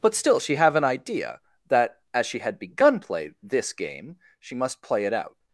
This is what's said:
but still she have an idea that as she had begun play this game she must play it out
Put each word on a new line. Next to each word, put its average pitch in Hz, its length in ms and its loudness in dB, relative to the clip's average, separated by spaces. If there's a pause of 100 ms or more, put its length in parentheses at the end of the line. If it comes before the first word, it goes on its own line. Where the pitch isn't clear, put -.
but 220 140 2
still - 240 2
she - 160 -2
have 156 200 4
an 156 80 4
idea 131 560 -4 (280)
that 120 320 2 (140)
as 123 120 2
she - 140 -6
had 110 200 -6
begun 233 400 2
play 78 340 -8 (100)
this 107 300 -2
game 85 440 -12 (240)
she - 140 -16
must 127 280 -6
play 104 220 -2
it 101 80 -2
out 90 240 -6 (180)